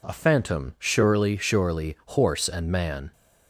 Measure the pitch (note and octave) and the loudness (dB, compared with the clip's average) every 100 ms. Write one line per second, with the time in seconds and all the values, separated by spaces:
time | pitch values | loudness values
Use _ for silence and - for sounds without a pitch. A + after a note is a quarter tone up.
0 | - - E3 D3 - D#2+ C2+ - - - | -12 -2 2 2 2 -4 -4 -8 -2 2
1 | G#2+ G#2 G#2 G2+ - G#2+ F2+ E2 D#2 - | 4 4 2 0 0 2 2 -2 -6 -8
2 | - - A2 C#2+ - F2 E2 F2+ E2+ C#2+ | -6 0 2 0 -4 -4 -2 -2 -2 -6
3 | C#2 _ _ _ | -12 _ _ _